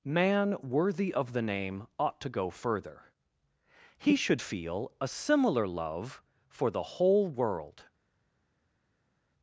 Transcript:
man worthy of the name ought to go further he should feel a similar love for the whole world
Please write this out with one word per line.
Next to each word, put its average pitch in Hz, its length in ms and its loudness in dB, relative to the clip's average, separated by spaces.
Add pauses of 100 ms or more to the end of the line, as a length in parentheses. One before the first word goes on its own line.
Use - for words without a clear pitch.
man 196 600 2
worthy 170 500 0
of 123 200 -2
the 120 100 0
name 98 420 -2 (140)
ought - 220 -2
to 139 80 -6
go 95 200 -2
further 92 540 -6 (960)
he 294 160 4
should 156 260 0
feel 90 640 -6
a 135 80 -2
similar 220 580 2
love 87 560 -6 (260)
for 123 220 -2
the 90 120 -2
whole 190 460 2
world 104 580 -4 (1600)